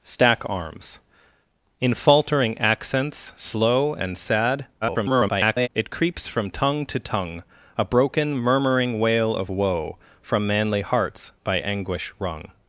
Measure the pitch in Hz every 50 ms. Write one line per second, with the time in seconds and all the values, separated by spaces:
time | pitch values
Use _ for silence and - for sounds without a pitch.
0 | _ - - - 127 120 117 - - - 101 92 82 78 - - - - - -
1 | _ _ _ _ _ _ _ _ _ _ _ _ _ _ _ _ 127 123 117 -
2 | - 143 143 151 151 - 151 143 127 110 110 - - 107 110 - - - - 131
3 | 135 151 - - - - - - - - - 107 110 113 123 131 143 151 151 -
4 | 92 92 90 - - - 117 107 113 120 135 143 135 - _ _ 110 113 - 113
5 | 104 98 131 127 110 95 107 98 101 110 110 123 123 120 _ - 110 - - -
6 | 160 175 - - - - - 120 104 95 - - 139 139 143 151 147 - - 127
7 | - - - 101 92 82 82 85 - _ - - - - _ - 107 - 123 120
8 | 135 139 - 160 151 151 143 127 117 123 131 139 139 131 131 127 123 123 117 107
9 | 110 113 113 113 113 110 110 - 95 95 95 95 98 95 90 82 78 82 - _
10 | - - - _ _ - 110 104 104 104 104 104 107 107 107 101 98 - - 120
11 | 98 - - - - - _ _ _ 107 95 90 - 98 101 101 95 92 90 85
12 | - - - _ 101 90 80 78 78 - - _ _